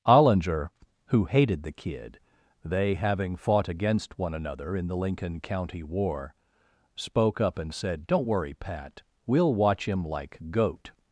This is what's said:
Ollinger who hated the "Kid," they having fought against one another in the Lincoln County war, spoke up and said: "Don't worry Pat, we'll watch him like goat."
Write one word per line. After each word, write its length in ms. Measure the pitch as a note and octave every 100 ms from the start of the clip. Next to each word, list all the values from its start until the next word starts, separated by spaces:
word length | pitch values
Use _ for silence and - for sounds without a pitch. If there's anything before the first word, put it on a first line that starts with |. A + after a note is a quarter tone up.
| -
Ollinger 600 | B2+ D3 G2 E2+ D#2 D2+ _ _ _ _
who 180 | A2+
hated 400 | E2+ C3+ C3+ E2+
the 80 | D#2
"Kid," 480 | - F#2 C2 A#1 - _ _ _ _
they 300 | D#2+ F2+ G2+
having 420 | F2+ G#2 G2 F#2 F2+
fought 320 | - G#2 G2
against 500 | E2+ G#2 A2 - -
one 160 | F2
another 420 | D#2+ D#2 C2+ D2 F#2+
in 120 | F2
the 80 | F2+
Lincoln 440 | F#2+ F2+ F2 E2
County 440 | - F#2+ F2 F2
war, 520 | D#2 F2+ G2 D2 C2+ _ _ _ _ _ _ -
spoke 460 | - A#2+ A2 -
up 160 | G2+ -
and 140 | D#2+
said: 340 | - F#2+ D#2+ D#2
"Don't 200 | F3+
worry 280 | A#2 G2+ D2
Pat, 480 | C#2+ - D#2+ C#2 - _ _
we'll 280 | - C3+ F3
watch 340 | G#2 G#2 G2 -
him 180 | F#2+
like 320 | D#2+ D2+ C#2+ - E2
goat." 400 | F2+ G#2 E2 - _ _